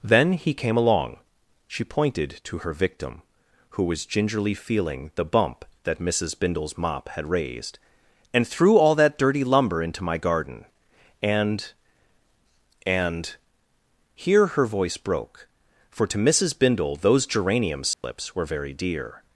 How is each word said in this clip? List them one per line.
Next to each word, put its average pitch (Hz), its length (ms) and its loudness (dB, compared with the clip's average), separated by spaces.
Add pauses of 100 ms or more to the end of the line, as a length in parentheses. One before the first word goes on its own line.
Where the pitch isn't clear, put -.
Then 123 300 6
he 156 220 -2
came 117 220 0
along" 98 400 2 (500)
she - 160 -8
pointed 127 600 -4
to - 160 -10
her 82 140 -8
victim 78 480 -4 (540)
who 101 80 0
was 85 240 -2
gingerly 104 480 -2
feeling 78 600 -4
the 87 80 -2
bump 80 400 0 (200)
that 82 160 -4
Missus 85 340 -4
Bindle's 80 420 -4
mop 82 340 -6
had 78 200 -10
raised 69 480 -6 (560)
"and 120 140 2
threw 202 320 6
all 156 160 6
that 151 240 4
dirty 139 240 2
lumber 123 400 2
into 82 200 -6
my 85 140 -2
garden, 78 480 -2 (560)
and 104 500 -2 (1120)
and" 87 520 -2 (800)
Here 196 320 2
her 143 180 0
voice 98 320 -2
broke, - 500 -6 (440)
for 107 160 0
to - 100 -4
Missus 156 360 2
Bindle 90 440 2
those 117 300 4
geranium 95 560 0
slips - 520 -8
were 85 120 -2
very 71 260 -6
dear. 73 480 -6 (140)